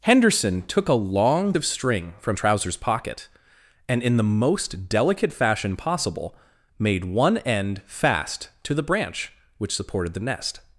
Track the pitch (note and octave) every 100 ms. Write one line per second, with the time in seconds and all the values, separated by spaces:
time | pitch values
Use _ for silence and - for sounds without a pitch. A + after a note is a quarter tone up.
0 | - B3+ A3+ - G#2 F#2 - - F#3+ B2+
1 | F#2+ G2 A2+ D#3+ G3+ E3+ C#3+ - B2+ G#2
2 | E2+ F2 - G2+ G#2+ G#2 F2+ - - A2+
3 | - - - _ _ _ _ _ - B2
4 | A#2+ A#2+ G#2+ G#2+ B2 G3 - F#2+ F#2 G#2+
5 | C#3+ G3 F3+ - A#2 G#2+ G2+ F#2 D#3+ F3
6 | - D#2 - - _ _ _ _ G#2+ F#2
7 | F2+ G2 D#3 A3+ C3 G#2+ G2 F#2+ - -
8 | C#3+ F2+ - - - _ - D3 D3+ F#3+
9 | F2+ - - _ _ _ G2+ - G2 G2
10 | F2 F#2 A#2 B2+ - - _